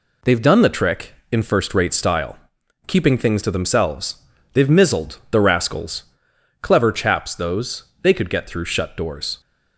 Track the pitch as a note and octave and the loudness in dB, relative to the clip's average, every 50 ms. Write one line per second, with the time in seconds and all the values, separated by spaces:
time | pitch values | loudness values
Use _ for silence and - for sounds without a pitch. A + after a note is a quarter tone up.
0 | _ _ _ _ _ B2 B2+ A2+ A2 C#3 F3+ A#3 G#3+ - - - G#2 F2 - - | _ _ _ _ _ 0 0 4 4 4 6 6 4 4 2 0 -2 -2 -2 -4
1 | - - - _ _ _ - A2+ G#2+ - G#2+ G2 - - - G2 F2 D#2+ - - | -10 -20 -20 _ _ _ -2 -2 0 0 0 0 0 0 0 0 0 0 -2 -2
2 | - G2 F2 D#2+ C#2+ A1+ - - _ _ _ _ _ _ _ _ _ - - F#3 | -2 0 -2 -2 -4 -6 -12 -18 _ _ _ _ _ _ _ _ _ -2 -2 2
3 | D#3+ D3 C3 A#2 - A#2 G#2+ G2+ - G#2+ F#2+ F#2 F2+ - - A#2+ G2 D#2+ C#2+ D2 | 2 2 0 2 0 0 0 0 -2 -2 -4 -2 -2 0 0 0 0 0 -4 -8
4 | F2 - - _ _ _ _ _ _ _ _ D3 C#3 C3+ D3+ F#3 G3 D3+ A2+ E2+ | -10 -12 -12 _ _ _ _ _ _ _ _ 0 4 4 6 6 6 4 2 -4
5 | D#2 - - - _ - - A2 G2+ G2 F2+ E2+ - - - D#2+ E2 E2 - - | -4 -8 -14 -18 _ -2 2 4 4 4 2 2 -2 -4 -6 -8 -8 -8 -12 -14
6 | _ _ _ _ _ _ _ _ _ _ _ _ - - G3 D3 A#2 A2+ - - | _ _ _ _ _ _ _ _ _ _ _ _ 0 2 2 4 4 2 0 0
7 | - A2 F#2+ D#2+ - - - - F2 F2 F2+ G#2 A#2 - - - _ _ _ _ | 0 0 0 -2 -4 -10 -8 -6 -4 -4 -4 -4 -6 -8 -10 -14 _ _ _ _
8 | - F3+ F#3 - G#2+ E2 - F2 - - - E2+ E2 - - - E2 - - - | 0 0 2 2 -2 -4 -4 -6 -6 -6 -8 -8 -8 -4 -4 -6 -6 -6 -8 -8
9 | E2+ D#2+ C#2+ D2 - - - _ _ _ _ _ _ _ _ | -8 -8 -8 -10 -10 -12 -12 _ _ _ _ _ _ _ _